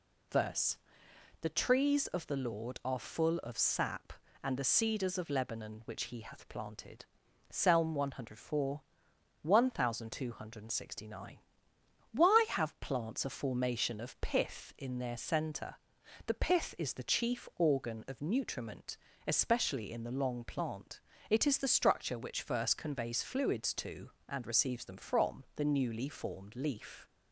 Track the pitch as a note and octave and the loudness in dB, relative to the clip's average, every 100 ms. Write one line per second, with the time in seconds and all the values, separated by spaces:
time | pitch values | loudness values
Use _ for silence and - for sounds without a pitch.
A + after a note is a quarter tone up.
0 | _ _ _ C3+ A2 - - - _ - | _ _ _ 0 2 0 -2 -4 _ -20
1 | - - - - - - - B3+ C#4+ C#4+ | -20 -20 -20 -6 -2 -2 4 4 6 4
2 | - F3 - C#3 B2 G#2+ A#2 B2+ C3+ B2+ | 2 -2 -2 -2 -2 -2 -6 -4 -2 -2
3 | - - D#3+ E3+ - - - - B2+ G#2+ | -4 2 2 2 -2 -2 0 2 0 -2
4 | - - _ - C#3 C3 C3+ - A3+ G#3+ | -10 -18 _ -8 -2 0 2 2 2 0
5 | F#3+ F#3 E3 C#3 B2+ A2+ G#2+ A2 - - | 0 -2 0 0 0 -4 -8 -10 -8 -6
6 | - A#2+ G#2 - - - G#2+ G#2+ - G#2 | -6 -6 -10 -14 -10 -8 -8 -10 -14 -16
7 | - _ _ _ _ - F#3+ E3+ D#3+ D3+ | -18 _ _ _ _ 4 6 8 6 2
8 | C#3 C3+ A2+ A2 - D3+ C#3 C#3+ _ _ | 0 -2 -12 -12 -2 0 0 -2 _ _
9 | _ _ _ _ D3+ G#3 B3+ - B2 A2+ | _ _ _ _ 4 6 6 2 0 0
10 | A2+ - B2 A2+ A2 A2 A2 - - - | -8 -4 -6 -6 -10 -10 -6 -6 -6 -10
11 | G#2+ F#2+ - - _ _ _ _ _ _ | -10 -10 -10 -14 _ _ _ _ _ _
12 | _ A3+ F4+ A4 A4 - D#3 _ - C3 | _ 4 8 8 6 0 -2 _ -2 -2
13 | A2+ - - - C#3 B2 B2+ A#2+ - G#2+ | -2 -4 -6 -2 0 2 0 0 -2 -2
14 | A#2 - - B3+ - - - - C3+ B2 | -8 -2 2 2 0 -4 -16 -8 -4 -2
15 | B2 A#2+ - D#3 D#3+ D3 - - _ _ | -2 -4 2 2 2 -4 -8 -10 _ _
16 | - - - - - F4 - - D3+ - | -20 -12 -4 0 4 4 2 -4 -4 -4
17 | - - A#3 B3 - - D#3+ C#3 A#2+ A2 | -2 0 0 -2 -6 2 4 4 0 -6
18 | G#2+ B2+ D3+ B3 C3 - A2+ G2 - - | -8 -4 0 0 0 -6 -6 -8 -12 -14
19 | - - - - - A#3+ - B2+ G#2+ A#2 | -16 -8 -2 -2 2 2 2 -2 -4 -6
20 | A#2 C3 C3+ B2 A#2 - D#3+ G2 - - | -4 0 0 -2 -6 -4 -4 -6 -12 -18
21 | _ - - A3 D4 C4+ C4 - G3+ - | _ -20 0 2 4 2 2 4 4 4
22 | - A#2+ A#2 - - B2 A2+ - D#3 C3+ | -2 -4 -4 -6 -2 0 0 -2 -2 -2
23 | A#2+ A#2+ - C4 B3+ A#2 - - F#2+ E2 | -2 -2 -2 0 2 2 0 -4 -6 -8
24 | G2+ _ - C#3 A#2 A#2 C3+ A#2+ - F#2+ | -10 _ -8 -6 0 0 2 -2 -6 -12
25 | - A#3+ G#2+ - - - D3 C#3+ B2 A2+ | 0 2 2 -2 -12 0 2 4 2 0
26 | C#3 - G#2+ F2 G2 A#2+ D3 G#2+ - - | -4 -4 -6 -6 -10 -4 -4 -4 -10 -16
27 | - _ _ | -20 _ _